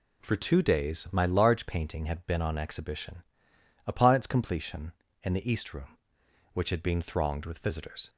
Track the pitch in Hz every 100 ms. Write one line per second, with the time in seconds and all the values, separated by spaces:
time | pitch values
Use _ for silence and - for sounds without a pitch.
0 | _ _ - 107 - 175 160 78 71 80
1 | - 90 90 90 113 117 - 87 78 80
2 | 80 82 - 85 80 76 76 - 78 73
3 | - 85 - _ _ _ _ _ - -
4 | 123 131 - 131 - 85 - - 80 -
5 | _ _ 95 90 117 113 - 69 67 _
6 | _ _ _ _ _ - 87 87 90 87
7 | - 87 76 71 80 80 104 78 - -
8 | -